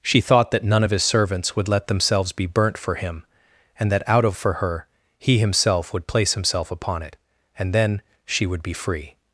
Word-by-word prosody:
She 130 - +4
thought 120 +1 +4
that 115 0 0
none 110 +1 +3
of 105 - +2
his 100 -5 +1
servants 100 -2 +1
would 105 -1 -2
let 100 -1 0
themselves 95 -1 +2
be 95 - -4
burnt 110 +4 +1
for 90 - -4
him, 85 -2 -8 0.5
and 105 -3 -1
that 100 - 0
out 115 +2 +5
of 95 -4 -1
for - - -1
her, 85 -4 -4 0.3
he 130 -3 +3
himself 95 -5 +2
would 85 - -6
place 110 -6 +2
himself 90 -3 -1
upon 90 -1 -6
it, 75 - -15 0.4
and 95 -1 -4
then 110 -2 +1 0.2
she 110 - 0
would 90 -2 -5
be 85 - -7
free. 80 -3 -7
100 Hz, 210 wpm, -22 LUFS, 90-110 Hz, 0.5 s, out